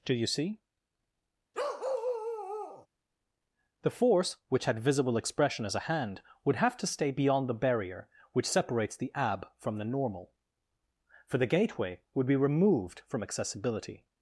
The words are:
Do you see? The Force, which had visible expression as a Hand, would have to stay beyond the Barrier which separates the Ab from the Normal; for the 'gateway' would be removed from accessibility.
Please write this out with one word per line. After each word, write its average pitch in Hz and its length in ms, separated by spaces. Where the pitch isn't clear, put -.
Do 135 120
you 117 100
see? 180 340
The - 80
Force, 196 480
which 127 160
had 113 180
visible 131 340
expression 135 480
as 101 100
a 101 120
Hand, 127 340
would 139 120
have 240 200
to 185 100
stay 147 240
beyond 135 380
the 127 40
Barrier 110 540
which 127 160
separates 117 460
the - 200
Ab 104 320
from 107 220
the 104 60
Normal; 113 460
for - 140
the 123 80
'gateway' 117 560
would 131 120
be 139 100
removed 143 720
from 113 160
accessibility. - 800